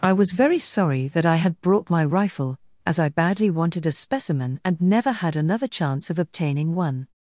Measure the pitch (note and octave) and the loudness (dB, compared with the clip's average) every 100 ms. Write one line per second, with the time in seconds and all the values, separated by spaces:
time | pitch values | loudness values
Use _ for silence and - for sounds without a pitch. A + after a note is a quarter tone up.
0 | F#3 F#3+ G3 F3+ C#4 F4 - - F3 C3 | 4 4 2 2 2 2 0 0 0 0
1 | C3+ E3 E3 E3 F3 E3 F3+ G3+ - E3+ | 0 0 2 2 0 0 0 0 2 0
2 | D3+ F3+ G3+ - C3 C3 - _ - E3 | 2 0 -2 -2 -6 -6 -14 _ -4 0
3 | D3+ D3 E3+ G3 G#3+ D#3+ E3+ E3+ D#3 - | 0 0 0 2 0 2 -2 0 -2 -4
4 | - C4+ - C#3 B2+ C3 - E3 F3+ G#3+ | -4 -4 -2 -2 -2 -4 -4 0 2 2
5 | C4+ A3+ E3+ D3+ D#3 A3 C4+ - D#3 C3+ | 0 -2 -2 0 0 0 -4 -2 -2 -2
6 | - E3+ E3+ - D3+ C#3+ D#3 E3+ E3 C3 | -4 -4 -4 -2 -2 0 -2 -2 -2 -4
7 | C3 _ | -8 _